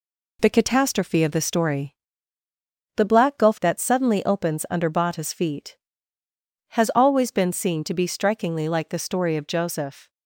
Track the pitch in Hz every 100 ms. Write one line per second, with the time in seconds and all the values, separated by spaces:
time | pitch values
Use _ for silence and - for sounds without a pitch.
0 | _ _ _ _ 220 - - 247 269 -
1 | 185 165 160 160 - 175 165 139 139 _
2 | _ _ _ _ _ _ _ _ _ -
3 | 208 226 277 - 214 - 175 - - 247
4 | 254 202 - 202 170 156 - 170 170 165
5 | 175 170 151 - 170 143 - - _ _
6 | _ _ _ _ _ _ _ - 220 240
7 | 269 269 247 - 185 175 190 160 156 175
8 | 175 - 202 220 175 165 156 165 156 170
9 | - 185 175 156 147 170 170 - 139 -
10 | _ _